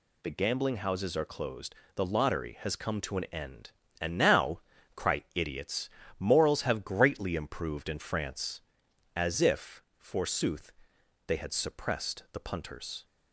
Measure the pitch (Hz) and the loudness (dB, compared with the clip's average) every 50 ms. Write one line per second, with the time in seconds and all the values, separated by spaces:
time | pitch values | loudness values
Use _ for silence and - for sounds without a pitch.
0 | _ _ _ _ - 85 76 - 92 107 127 131 135 135 127 101 101 98 95 92 | _ _ _ _ -10 -10 -2 0 0 2 2 2 0 0 0 0 -2 -2 -2 0
1 | 95 90 - 80 78 - - - 78 69 65 62 - - - - - _ _ - | -2 -2 -2 -2 -4 -4 -4 -6 -6 -6 -6 -8 -12 -14 -14 -16 -20 _ _ -2
2 | 95 90 101 110 131 131 98 69 60 60 - - - 104 - - - 113 110 104 | -2 0 2 2 2 2 2 0 -2 -6 -12 -6 -6 -6 -6 -4 -4 -4 -4 -4
3 | - - 104 95 90 - - 80 73 67 67 55 - - _ _ _ _ _ - | -4 -2 -4 -4 -4 -4 -6 -8 -8 -8 -12 -16 -18 -20 _ _ _ _ _ -8
4 | 80 82 85 92 139 196 196 98 69 69 87 - _ _ _ - _ _ _ - | -6 -4 0 2 4 6 6 6 4 0 -4 -8 _ _ _ -20 _ _ _ -2
5 | - - 78 71 - _ _ 90 82 76 67 67 71 - - - - - - - | 0 0 0 0 -4 _ _ 2 2 2 2 -4 -8 -6 -8 -8 -8 -10 -14 -20
6 | - - - - 95 104 127 156 160 147 147 - - 131 117 107 95 - 98 98 | -20 -20 -8 -2 6 8 8 8 8 6 4 2 2 2 0 0 0 -4 4 6
7 | 127 143 135 - 98 92 85 78 76 - - - 85 80 73 73 - - 78 73 | 6 6 6 0 -2 -2 0 -2 -2 -4 -6 -4 -2 -2 -2 -2 -4 -4 -6 -6
8 | - - - 82 73 67 65 - - - - - _ _ _ _ _ _ _ _ | -4 -2 -2 -2 -2 -2 -6 -8 -8 -8 -8 -12 _ _ _ _ _ _ _ _
9 | _ _ _ 87 87 87 85 - 170 131 73 - - - - - _ _ _ _ | _ _ _ 0 0 0 2 4 4 4 4 2 -6 -18 -20 -20 _ _ _ _
10 | - - - 98 87 - - - - 98 76 71 - - _ - - _ _ _ | -16 -4 -2 -2 0 0 -2 0 0 0 -2 -4 -10 -18 _ -20 -20 _ _ _
11 | _ _ _ _ _ - 82 80 80 76 - - - 80 _ - - - 92 - | _ _ _ _ _ -2 -2 -2 -2 -6 -6 -4 -4 -6 _ -6 -4 -4 -4 -2
12 | - - - - - _ - - _ - - 85 80 - 67 - - - - - | -4 -8 -8 -10 -14 _ -12 -12 _ -6 -6 -6 -6 -10 -12 -12 -12 -12 -12 -12
13 | - _ _ _ _ _ | -14 _ _ _ _ _